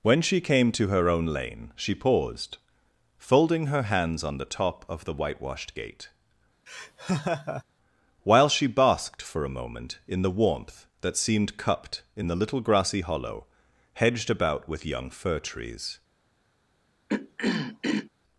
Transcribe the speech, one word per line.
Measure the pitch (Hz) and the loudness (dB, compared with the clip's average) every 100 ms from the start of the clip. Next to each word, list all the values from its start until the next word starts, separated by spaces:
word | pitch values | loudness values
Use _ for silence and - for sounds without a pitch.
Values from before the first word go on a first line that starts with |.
When | 107 143 | 4 4
she | 165 185 | 4 0
came | - 135 120 | 2 4 4
to | 110 101 | 2 2
her | 98 87 | 4 4
own | 85 82 | 2 0
lane | 71 58 57 57 | -2 -6 -10 -18
she | - - | -8 -6
paused, | 98 262 240 64 58 - - _ _ _ _ _ _ | 0 2 2 0 -8 -14 -16 _ _ _ _ _ _
folding | - 131 160 165 151 | 4 6 6 2 0
her | 143 | -2
hands | 107 98 82 80 | 0 0 0 -2
on | 78 71 | -4 -6
the | 67 | -8
top | - 92 - - | -2 -2 -2 -10
of | 85 | -10
the | - | -8
whitewashed | 73 73 73 65 64 - | -4 -6 -4 -8 -10 -12
gate, | - 55 - - _ _ _ _ _ - - - _ - 170 185 156 156 135 _ _ _ _ _ _ | -12 -12 -14 -20 _ _ _ _ _ -20 -20 -20 _ -2 -2 0 -4 -4 -10 _ _ _ _ _ _
while | - 113 143 | 6 8 8
she | - 139 | 4 0
basked | 117 131 87 - - | 4 4 4 -4 -14
for | - 82 | -8 -6
a | 69 64 | -4 -6
moment | 60 58 62 - - | -10 -10 -14 -16 -4
in | 92 | 0
the | 95 | 0
warmth | 92 107 67 - - _ _ | 2 2 2 -8 -20 _ _
that | 92 - | -4 -2
seemed | - 107 101 - | 0 2 2 -2
cupped | - - - - _ - | -2 -2 -4 -16 _ -6
in | 87 | -2
the | 87 | 0
little | 107 135 | 0 -2
grassy | 113 101 92 101 | 2 2 4 -2
hollow | 87 78 58 52 - _ _ _ _ | -2 -4 -6 -10 -16 _ _ _ _
hedged | - 117 117 - | 2 2 2 -4
about | 104 82 73 - | 0 0 -2 -6
with | 78 78 | -8 -6
young | 64 64 | -6 -8
fir | - 95 78 | -6 -4 -4
trees. | - - 58 57 - - _ _ _ _ _ _ _ _ _ _ _ - - - 226 170 139 - - 208 - _ _ | -6 -10 -12 -10 -12 -14 _ _ _ _ _ _ _ _ _ _ _ -6 -6 -4 -2 -2 -4 -6 -2 -2 -6 _ _